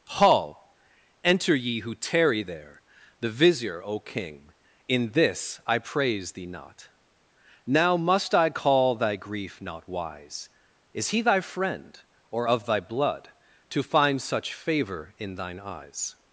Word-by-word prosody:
Hall! -, -, +3 dB, 0.5 s
enter 180 Hz, +1 st, +5 dB
ye 120 Hz, -3 st, -2 dB
who 115 Hz, 0 st, -8 dB
tarry 165 Hz, -10 st, +2 dB
there! 75 Hz, -6 st, -14 dB, 0.4 s
THE 115 Hz, -, -3 dB
VIZIER 150 Hz, +3 st, +3 dB
O 105 Hz, +1 st, -5 dB
King, 75 Hz, -9 st, -10 dB, 0.4 s
in 120 Hz, -3 st, +1 dB
this -, -, +1 dB
I 115 Hz, 0 st, +3 dB
praise 115 Hz, -, -2 dB
thee 90 Hz, -, -12 dB
not. 90 Hz, -4 st, -15 dB, 0.8 s
Now 170 Hz, +7 st, +4 dB
must 180 Hz, +3 st, +1 dB
I 165 Hz, -1 st, +6 dB
call 130 Hz, -4 st, +3 dB
thy 110 Hz, -3 st, 0 dB
grief 100 Hz, -1 st, -9 dB
not 80 Hz, -4 st, -11 dB
wise, 75 Hz, -5 st, -9 dB, 0.4 s
Is 110 Hz, -, -2 dB
he 220 Hz, +2 st, +1 dB
thy 230 Hz, -5 st, +4 dB
friend, 185 Hz, +1 st, -6 dB, 0.3 s
or 115 Hz, +1 st, -2 dB
of 115 Hz, -2 st, +2 dB
thy -, -, +1 dB
blood, -, -, -3 dB, 0.4 s
To 140 Hz, -, -1 dB
find 145 Hz, -2 st, +3 dB
such -, -, -3 dB
favor 140 Hz, -, -3 dB
in 100 Hz, -3 st, -9 dB
thine 90 Hz, -1 st, -9 dB
eyes? 100 Hz, -4 st, -8 dB
115 Hz, 145 wpm, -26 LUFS, 95-145 Hz, 0.8 s, I